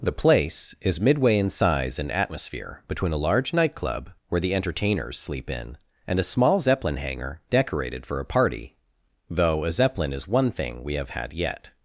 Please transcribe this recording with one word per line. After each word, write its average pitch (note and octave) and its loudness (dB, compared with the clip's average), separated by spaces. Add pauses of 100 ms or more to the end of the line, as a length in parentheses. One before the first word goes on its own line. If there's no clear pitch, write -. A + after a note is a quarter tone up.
The F#2 0
Place - 2
is E2+ 0
midway B2 4
in G2 2
size C#2 0
and D2 -4
atmosphere - -4
between F#2 -2
a D#2 0
large F2+ 2
nightclub D2+ -2 (180)
where F2+ 2
the F2+ 0
Entertainers F2+ -2
sleep C2+ -6
in A#1 -8 (300)
and F#2 0
a A2+ 2
small D3 4
Zeppelin A#2 2
hangar C2+ -6
decorated C2 -2
for C#2 -6
a C#2+ -6
party, B1+ 0 (540)
though D#2+ 2
a E2 0
Zeppelin F2+ 0
is C#2 -6
one A#2+ 2
thing B1 -6
we D2 -4
have C#2+ -4
had A#1+ -6
yet. E2+ -4 (140)